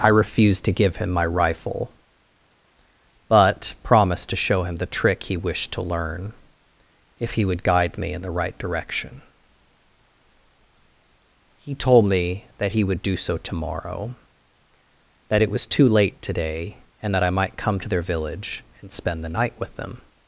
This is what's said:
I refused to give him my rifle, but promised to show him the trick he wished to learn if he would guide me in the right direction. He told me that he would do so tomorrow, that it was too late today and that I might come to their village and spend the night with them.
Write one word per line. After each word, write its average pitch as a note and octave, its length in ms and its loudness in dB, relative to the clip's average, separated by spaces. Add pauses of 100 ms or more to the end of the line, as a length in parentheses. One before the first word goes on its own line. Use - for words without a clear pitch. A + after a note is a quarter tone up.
I G#2+ 40 4
refused G#2+ 580 4
to G2 60 4
give F#2+ 240 2
him F#2 160 -4
my E2+ 160 0
rifle, E2+ 640 -2 (1400)
but G2+ 540 4
promised G2 460 4
to F#2 60 -2
show F#2 280 0
him F2 140 -6
the F2+ 100 -4
trick - 360 0
he F2+ 140 -4
wished E2+ 340 -4
to F#2+ 100 -6
learn F2 520 -6 (840)
if A#2 140 -6
he G#2+ 120 0
would F#2 160 -2
guide F2 380 0
me E2 140 -6
in E2+ 80 -8
the F2+ 100 -10
right F2 260 -4
direction. E2 640 -8 (2500)
He C#3+ 160 -10
told B2 300 6
me F#2 420 0 (100)
that G2+ 140 -2
he G#2+ 120 0
would F#2 200 -2
do F#2+ 120 0
so E2+ 220 -4
tomorrow, E2+ 800 -8 (1120)
that G#2+ 160 4
it F#2 80 0
was - 160 -2
too C#3 200 6
late G#2 320 4
today E2+ 580 -4 (220)
and G2+ 140 -2
that F#2 100 2
I F2+ 60 2
might F#2+ 260 -2
come G2+ 240 -2
to - 80 -8
their F2+ 140 0
village E2 600 -6 (180)
and G2 100 -12
spend E2 320 -4
the D#2+ 60 -6
night A2+ 300 -2
with - 160 -10
them. - 260 -10 (260)